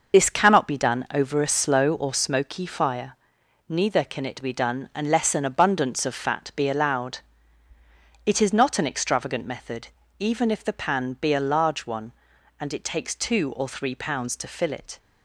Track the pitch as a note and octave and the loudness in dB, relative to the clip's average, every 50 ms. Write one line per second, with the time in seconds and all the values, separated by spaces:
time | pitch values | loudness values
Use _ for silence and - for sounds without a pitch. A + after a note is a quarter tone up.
0 | _ _ - F#3+ - - - - - G#3 G#3+ F#3+ - - D3 C3 - A#2+ A#2+ B2 | _ _ 6 6 6 6 0 4 6 8 8 8 4 2 -2 0 2 0 0 0
1 | C3 - - C#3+ C#3 C3 C#3+ D3 D3 D3 - - - - C#3 C3+ C3+ D3 E3 - | -4 -4 -2 -2 0 0 0 0 0 2 0 0 2 4 4 4 4 4 2 0
2 | - C#3 B2+ - - - C#3 C3 C#3+ _ - - F3+ E3+ - - D#3 C3+ B2 B2 | -4 -4 -2 -2 -2 0 0 -2 -2 _ -8 -8 -8 -8 -2 -2 -2 0 0 -4
3 | B2 C3+ - _ _ _ _ _ _ _ _ _ _ - D#3+ E3+ F#3+ A3 - E3+ | -10 -12 -16 _ _ _ _ _ _ _ _ _ _ -6 -2 0 0 2 2 0
4 | C#3+ - - - C3+ B2+ - - C3 C3 B2+ - B2+ A#2+ A#2+ C3+ C3+ - _ D#3 | 0 0 -6 -6 -6 -6 -8 -6 -8 -6 -2 -2 -2 -2 -2 -4 -8 -10 _ -6
5 | D3+ D3 D#3 D#3+ - - - D#3 C#3 C3+ C3 - F3 G3 G3 D#3+ C#3+ B2+ A2+ - | 0 2 2 2 2 0 0 0 -2 0 4 4 4 4 4 2 0 -2 -2 -2
6 | - C3+ - - - B2+ A2+ - - - _ - C#3+ C#3 C3+ C#3+ D3+ D3 C3+ B2 | -4 -4 -4 -4 -4 -4 -4 -4 -8 -12 _ -2 -2 0 0 0 0 0 0 -2
7 | B2 B2+ - - _ _ _ _ _ _ _ _ _ _ - _ _ _ _ _ | -4 -8 -12 -14 _ _ _ _ _ _ _ _ _ _ -20 _ _ _ _ _
8 | _ _ _ _ _ G#3+ G3+ - A3 G3 G#3+ G#3+ B3+ D4 - - E3 C3 - - | _ _ _ _ _ 0 2 2 2 2 6 4 4 4 4 0 -2 -2 -2 -4
9 | - - C#3+ B2 - C#3 C3+ A#2 - G#2 B2+ - - - A#2+ A#2 - - _ _ | -2 0 0 0 0 -2 -6 -6 -6 -8 -10 -10 -10 -10 -12 -12 -12 -16 _ _
10 | _ _ _ _ G3 A3 A#3 - B3 A3+ A3 - - - G3 - - - C#3+ C3 | _ _ _ _ -2 -2 0 2 2 0 0 0 -2 -6 -6 -4 -4 -2 -2 -2
11 | B2+ B2+ C3 _ - D3+ C#3+ C#3 C#3 C#3 D3 D#3+ E3 D#3+ C#3+ - - A#2+ A2+ A2 | -2 -4 -6 _ 0 2 2 2 2 2 2 2 2 2 0 -4 -8 -6 -8 -8
12 | A2 A#2+ - _ _ _ _ _ _ _ _ _ D3 C#3+ C3+ A#2+ _ - - E3 | -8 -12 -18 _ _ _ _ _ _ _ _ _ -8 -8 -8 -6 _ -6 -6 -6
13 | B2 - - _ - - A#3+ G#3+ D#3 C3+ - - C#3 C3 - - C#3 C3+ B2+ _ | -6 -6 -8 _ -2 0 0 0 0 -2 -2 -4 -6 -6 -4 -6 -6 -6 -6 _
14 | - D#3 D3 C3 A#2+ A#2+ - - - - - - F3 D#3+ B2+ - - - - - | -6 -4 -4 -4 -4 -6 -6 -8 -10 -14 -4 -4 -2 -2 -2 -8 -12 -18 -18 -18
15 | _ _ _ _ | _ _ _ _